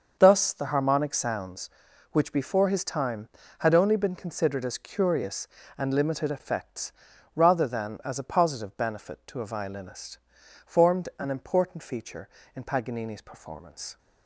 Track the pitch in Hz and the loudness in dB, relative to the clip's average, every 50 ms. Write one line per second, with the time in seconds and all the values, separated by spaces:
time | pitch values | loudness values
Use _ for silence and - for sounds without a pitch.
0 | _ _ _ _ 190 190 202 196 - - - - 143 131 147 139 135 135 139 143 | _ _ _ _ 8 8 8 8 2 -4 -4 -6 -6 -2 0 0 2 4 2 2
1 | 147 143 - - - 120 113 104 95 92 90 92 - - _ _ _ _ _ _ | 2 -2 -4 -4 -4 -2 -2 -4 -6 -8 -10 -14 -14 -16 _ _ _ _ _ _
2 | _ _ - 156 143 - - 143 131 - - 190 196 190 196 180 - - - 160 | _ _ 0 0 0 0 -2 -4 -4 0 2 2 2 2 0 -2 -4 -6 -4 -4
3 | 139 123 117 104 110 _ _ - - - - _ - 160 156 170 196 208 214 202 | -4 -4 -4 -6 -10 _ _ -20 -20 -20 -12 _ 2 4 6 6 6 4 2 2
4 | 202 185 180 - - 175 - - 175 156 147 131 120 123 - - - - - - | 0 -2 -4 -4 -10 -10 -4 0 -2 0 0 -2 -4 -4 -6 -8 -14 -10 -2 0
5 | 190 180 170 135 104 98 - - - _ - - - - - - 139 135 135 139 | 2 2 2 0 -2 -4 -6 -10 -12 _ -18 -20 -20 -20 -8 -4 -2 0 2 2
6 | 143 156 160 - 160 143 147 - - - 120 95 - _ _ - - - _ _ | 2 0 0 -2 -2 -4 -4 -6 -4 -4 -4 -4 -4 _ _ -12 -12 -12 _ _
7 | - - - - _ _ _ 156 165 175 185 165 156 117 123 113 104 107 110 - | -20 -20 -20 -20 _ _ _ 4 6 6 6 4 2 0 0 -4 -4 -4 -6 -8
8 | - 135 127 139 127 - - 180 170 165 143 113 110 95 _ - 117 113 107 101 | -8 -6 -6 -6 -8 0 2 2 2 2 0 -6 -10 -10 _ -2 -2 -2 -2 -6
9 | - - 82 _ _ - - 131 110 101 113 107 101 98 98 101 95 90 - - | -10 -12 -14 _ _ -10 -8 -8 -6 -4 -4 -6 -4 -6 -6 -8 -10 -12 -14 -16
10 | - - - _ _ _ _ _ - - - - _ _ - 170 170 175 180 185 | -16 -16 -18 _ _ _ _ _ -20 -20 -20 -20 _ _ 4 4 4 6 4 0
11 | 175 - _ - 147 139 135 131 _ - - 185 180 180 - 165 - - 127 117 | -4 -8 _ -8 -6 -6 -6 -6 _ 0 0 0 0 0 -6 -16 -10 -8 -8 -8
12 | - - - 82 98 _ _ - - _ _ 135 123 - 143 131 113 127 120 117 | -8 -10 -14 -14 -14 _ _ -20 -20 _ _ -14 -8 -4 -4 -4 -2 -4 -6 -6
13 | 113 113 107 104 _ - - - - 80 78 76 85 82 - - - - - _ | -6 -8 -10 -12 _ -20 -20 -20 -16 -16 -16 -16 -16 -20 -18 -16 -16 -16 -16 _
14 | _ _ _ _ _ | _ _ _ _ _